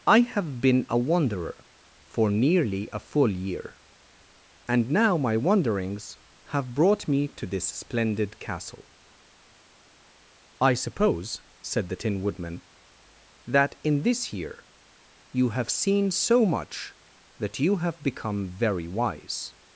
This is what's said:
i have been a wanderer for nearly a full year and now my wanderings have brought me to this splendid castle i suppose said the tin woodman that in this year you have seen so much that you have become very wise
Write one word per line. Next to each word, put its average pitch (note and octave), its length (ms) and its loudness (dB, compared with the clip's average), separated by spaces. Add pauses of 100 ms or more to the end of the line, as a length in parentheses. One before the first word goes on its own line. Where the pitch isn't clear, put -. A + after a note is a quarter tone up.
i G#3+ 140 8
have F3 380 -2
been B2+ 300 4
a A#2+ 80 2
wanderer B2 640 0 (420)
for G#2+ 260 2
nearly A2+ 600 2
a A2 80 -6
full C#3 300 2
year F#2 500 -6 (880)
and A#2+ 220 2
now G3 260 2
my A#2+ 220 0
wanderings A2+ 800 0 (280)
have C3 280 -4
brought F#3+ 340 2
me C#3+ 220 2
to - 160 -10
this F#2 220 -4
splendid A2 720 -2
castle - 480 -10 (1700)
i C3+ 140 4
suppose A#2 680 -2 (180)
said - 280 -4
the F#2 60 -4
tin G2+ 260 -2
woodman F2+ 420 -6 (800)
that C#3 380 2
in D3 180 2
this A#3 320 -2
year D#2+ 320 -8 (680)
you B2+ 180 2
have A#2 200 -2
seen G3+ 400 0
so A#3 360 2
much - 500 -4 (420)
that G#2 220 -4
you F3+ 180 2
have E3 240 -4
become G#2 480 -2
very F#2 380 -2
wise F#2 680 -4 (220)